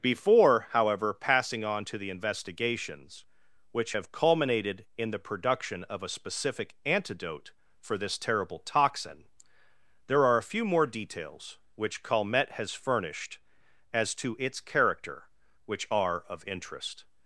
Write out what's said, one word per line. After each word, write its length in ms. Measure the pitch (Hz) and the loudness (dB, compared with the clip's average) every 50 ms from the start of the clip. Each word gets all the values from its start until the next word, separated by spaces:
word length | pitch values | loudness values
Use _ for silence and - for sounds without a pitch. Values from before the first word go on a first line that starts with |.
Before, 640 | - 127 120 - - 196 220 240 202 147 120 110 - - | 2 0 0 2 6 8 8 10 10 8 8 6 4 2
however, 420 | - 117 110 107 104 92 107 104 101 | 4 4 6 4 4 2 0 -2 -2
passing 500 | - - - 135 131 123 - 127 113 107 | -2 2 4 4 4 4 0 -6 -4 -4
on 220 | 107 107 104 101 | -2 -4 -4 -6
to 140 | - - | -6 -8
the 120 | 104 98 98 | -8 -8 -8
investigations 1160 | 92 90 92 107 98 - - - 87 - 117 120 117 104 - - 78 71 67 - - - - - - - - - - - - - | -8 -4 -4 -4 -4 -4 -8 -10 -6 -2 -2 -2 -2 -4 -6 -10 -12 -14 -16 -20 -20 -20 -20 -20 -20 -20 -20 -20 -20 -20 -20 -6
which 220 | - 120 113 - | -4 -4 -4 -2
have 220 | - 107 92 - | -4 -6 -6 -6
culminated 720 | - - 151 165 165 160 147 131 120 110 101 101 98 92 - - - | -4 2 4 4 4 4 4 2 2 0 0 -2 -6 -6 -12 -16 -8
in 140 | - 113 113 | -6 -6 -4
the 80 | 107 98 | -4 -6
production 640 | - - 107 92 87 127 131 - - - 101 87 90 | -6 -8 -8 -2 0 0 0 0 -2 -10 -8 -10 -8
of 180 | - 101 90 | -10 -8 -8
a 60 | 95 87 | -8 -8
specific 680 | - - - 98 - - - 139 123 - 107 - - - - | -10 -10 -10 -10 -8 -4 -4 -4 -4 -4 -8 -8 -10 -10 -4
antidote 680 | 139 170 208 190 - 101 85 90 82 78 71 - - - _ _ _ _ - | -2 -2 -2 -2 -4 -10 -8 -8 -8 -8 -10 -12 -18 -20 _ _ _ _ -20
for 180 | - - 110 95 | -6 -4 -4 -4
this 180 | 101 95 - | -2 -4 -6
terrible 420 | - - - 113 104 95 - 85 80 | -4 -2 0 0 0 0 -2 -6 -12
toxin, 680 | - - - 147 143 139 - - - - 73 73 - - - - - - - - - - - - - - - - - | -12 0 4 4 4 4 2 -4 -12 -12 -14 -18 -20 -20 -20 -20 -20 -20 -20 -20 -20 -20 -20 -20 -20 -20 -20 -20 -4
there 180 | - 131 143 135 | 0 2 4 6
are 120 | 123 120 | 6 6
a 60 | 117 | 4
few 220 | 110 - - 220 233 | 2 0 -4 -2 0
more 220 | 202 175 165 156 | 2 2 2 2
details 720 | 127 110 113 104 - - 87 80 71 73 - - - - - - - - | 2 -2 -8 -8 -8 -8 -10 -10 -10 -12 -14 -16 -16 -16 -18 -20 -20 -6
which 280 | - 107 104 - - | -4 -4 -4 -4 -8
Calmette 500 | - - 120 110 101 101 117 131 139 - | -2 0 2 2 2 2 2 0 0 0
has 200 | - - 110 - | -4 -8 -8 -8
furnished 680 | - - - 135 127 110 92 78 73 - - - - - _ - - - - - - - - _ | -8 -8 -2 0 0 0 0 -4 -8 -10 -10 -10 -12 -18 _ -20 -20 -20 -20 -20 -20 -20 -16 _
as 220 | - 117 110 - - | -2 -2 -2 -2 -4
to 220 | - - 127 110 - | -6 -6 -6 -4 -4
its 220 | 131 127 - - | -6 -6 -6 -8
character 640 | - - - 151 127 104 85 - - - 67 - - - - _ _ - _ _ - | -14 -2 2 4 4 4 2 -2 -8 -14 -14 -14 -16 -20 -20 _ _ -20 _ _ -8
which 220 | - 104 95 - - | -8 -6 -6 -4 -2
are 340 | 117 104 95 90 87 85 - - | 0 0 2 2 0 -2 -6 -10
of 180 | 87 82 - | -14 -12 -8
interest. 600 | 98 98 90 - - - 65 - - - - - - _ - _ | -8 -8 -8 -8 -12 -12 -12 -10 -12 -12 -14 -20 -20 _ -20 _